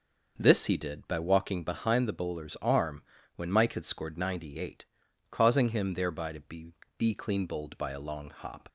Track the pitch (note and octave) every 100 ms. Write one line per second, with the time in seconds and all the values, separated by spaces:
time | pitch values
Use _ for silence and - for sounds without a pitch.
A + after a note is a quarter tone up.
0 | _ _ _ - G#2 F#3 - E2 D2+ D#2+
1 | - E2+ E2+ F#2+ - F#2 E2+ F2 A2+ A#2+
2 | A#2+ F2+ A2 F2 D#2 - A#2 C3 E2 D2+
3 | _ - _ - F2 G#2 A2+ F2+ E2 -
4 | D#2+ D#2+ F#2 F#2 D#2 C#2+ F2 - - _
5 | _ _ _ - A#2 B2+ A#2+ A2 G2 F2+
6 | F2+ E2 D#2+ D#2 - E2 E2 _ - _
7 | A2+ G#2 - G2 F2+ D#2+ D2+ - C#2+ C#2
8 | D2 D2+ D2 - - D2+ -